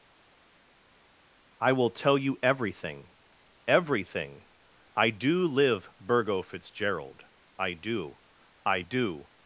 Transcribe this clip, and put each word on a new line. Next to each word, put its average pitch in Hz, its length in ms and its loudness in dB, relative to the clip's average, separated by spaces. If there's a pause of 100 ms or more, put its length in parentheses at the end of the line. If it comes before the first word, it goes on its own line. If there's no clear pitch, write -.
(1600)
I 123 120 4
will 123 180 4
tell 143 280 2
you 135 240 -2
everything; 95 680 -2 (580)
everything! 101 800 -2 (500)
I 113 140 4
do 143 360 0
live 131 440 2 (100)
Burgo 104 420 0
Fitzgerald. 87 800 -6 (340)
I 95 160 -4
do! 87 440 -8 (480)
I 95 160 0
do! 90 480 -4 (180)